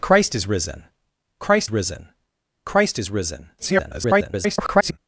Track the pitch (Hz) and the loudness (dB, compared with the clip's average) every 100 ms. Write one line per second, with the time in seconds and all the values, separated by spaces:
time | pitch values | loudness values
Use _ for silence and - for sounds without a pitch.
0 | - 196 202 113 92 98 - 71 - _ | 6 4 4 -4 -2 -2 -4 -10 -18 _
1 | _ _ _ _ - 208 - 110 90 80 | _ _ _ _ 2 2 2 -2 -2 -8
2 | - _ _ _ _ _ - 196 208 - | -14 _ _ _ _ _ 0 2 2 -2
3 | 98 101 85 69 71 _ - 185 - - | -4 -4 -4 -8 -16 _ 0 0 0 -4
4 | 120 196 - 101 101 - - 196 - - | 2 2 0 -4 -2 -4 2 2 2 -6